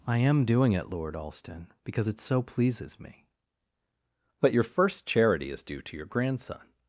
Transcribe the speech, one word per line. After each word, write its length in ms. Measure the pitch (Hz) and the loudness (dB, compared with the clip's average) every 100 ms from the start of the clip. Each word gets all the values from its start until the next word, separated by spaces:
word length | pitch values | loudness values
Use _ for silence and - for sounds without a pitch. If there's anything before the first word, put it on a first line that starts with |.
| - | 0
"I 100 | 117 | 2
am 280 | 131 147 | 4 4
doing 280 | 117 117 131 | 4 4 4
it, 160 | 92 - | 2 0
Lord 260 | 90 78 | -6 -6
Alston, 560 | 78 76 - - 82 85 _ | -6 -10 -12 -16 -16 -16 _
because 260 | - 120 110 | -6 -2 -2
it 120 | 107 | -4
so 220 | - 127 | -2 -2
pleases 580 | 127 - 123 120 69 - | -2 0 0 0 -10 -14
me." 280 | - - _ _ _ _ _ _ _ _ _ _ _ _ | -20 -20 _ _ _ _ _ _ _ _ _ _ _ _
"But 140 | 139 | 2
your 100 | 120 | 4
first 420 | - - 190 - - | 2 2 0 0 -2
charity 460 | 117 113 82 69 | 4 4 2 -2
is 120 | 67 | -10
due 180 | - 71 | -10 -12
to 160 | - 76 | -10 -14
your 80 | 80 | -6
grandson. 640 | 120 131 131 - 78 - _ | -4 -2 -4 -8 -14 -16 _